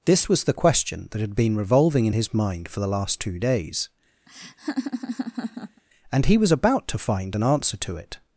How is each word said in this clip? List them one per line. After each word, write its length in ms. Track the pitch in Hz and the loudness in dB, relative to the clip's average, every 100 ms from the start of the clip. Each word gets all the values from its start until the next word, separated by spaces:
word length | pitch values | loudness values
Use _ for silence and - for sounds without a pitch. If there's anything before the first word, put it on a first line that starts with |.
This 220 | - 185 - | 4 2 2
was 180 | 185 | 0
the 140 | - - | 0 2
question 500 | 135 - - 85 90 | 2 2 -2 -8 -8
that 100 | 104 | -6
had 140 | 107 | -4
been 200 | 101 113 | 0 2
revolving 500 | 107 98 127 165 143 | 0 4 4 6 4
in 100 | 113 | 2
his 180 | 107 110 | 0 0
mind 380 | 110 104 87 85 | 0 0 -2 -8
for 100 | - | -4
the 140 | 101 | -2
last 260 | 101 98 - | -2 -2 -4
two 180 | 107 90 | -6 -2
days, 520 | 120 123 76 - - _ _ _ _ - - _ - 269 269 240 269 233 233 - 226 - - _ _ _ - | 0 0 -2 -8 -10 _ _ _ _ -20 -20 _ -6 -4 -4 -8 -8 -8 -6 -8 -10 -12 -16 _ _ _ -4
and 140 | 135 - | 2 4
he 100 | 220 | 4
was 160 | 208 | 4
about 360 | 151 214 262 - | 4 2 0 -4
to 100 | 104 | -6
find 380 | - 98 95 | -2 -2 -2
an 100 | 104 | 0
answer 320 | 120 147 - 104 | 2 2 -2 -6
to 200 | - 82 | -8 -8
it. 220 | - - _ | -12 -16 _